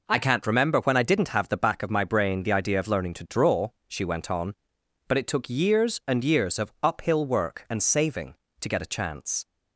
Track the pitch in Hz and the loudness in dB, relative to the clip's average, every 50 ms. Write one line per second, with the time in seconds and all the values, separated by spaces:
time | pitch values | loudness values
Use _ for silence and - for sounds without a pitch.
0 | _ - - 120 - 131 127 107 - 110 110 123 139 160 151 131 - 139 131 127 | _ 0 -2 0 2 2 0 2 2 0 2 2 2 4 2 2 2 4 2 4
1 | 120 117 190 214 196 - - 107 95 - 113 - - 110 101 - - 92 107 101 | 4 2 2 0 0 0 0 -2 0 0 -2 0 2 0 0 -2 -4 -2 0 -2
2 | 98 87 113 107 101 98 95 95 90 104 101 98 92 104 98 95 92 104 107 98 | 0 2 2 2 2 2 0 -2 0 0 0 0 0 0 0 0 0 0 0 0
3 | 92 90 82 - 87 - - 110 139 170 117 82 95 113 _ _ _ _ - - | 0 -4 -6 -8 -12 -4 0 2 4 4 2 2 -2 -6 _ _ _ _ -6 -6
4 | 101 85 85 82 - - 95 87 85 98 101 _ _ _ _ _ _ _ _ _ | -2 -2 -2 -4 -2 -4 -4 -2 -2 -4 -8 _ _ _ _ _ _ _ _ _
5 | _ _ 123 135 123 - - 135 - - 123 135 175 202 214 214 226 240 - - | _ _ -2 -2 0 -2 -4 -4 -4 -4 -2 0 2 2 4 2 2 0 -2 -6
6 | _ - 127 123 123 143 160 139 104 87 - - 107 - _ _ - 160 - - | _ -2 0 0 2 2 2 2 2 0 -2 -6 -6 -8 _ _ -2 -2 -2 0
7 | - 170 160 156 151 131 127 104 87 80 - - - _ 117 107 - - - 147 | -2 0 0 0 0 2 2 0 0 -2 -6 -12 -10 _ -4 -2 0 0 2 2
8 | 160 160 - 90 76 65 - _ _ _ _ _ - 110 110 87 82 - - - | 0 0 -2 -6 -8 -10 -14 _ _ _ _ _ -6 -4 -4 -4 -4 -6 -4 -4
9 | 101 82 76 69 - - - - - _ _ _ _ _ _ | -4 -4 -6 -8 -8 -8 -8 -8 -8 _ _ _ _ _ _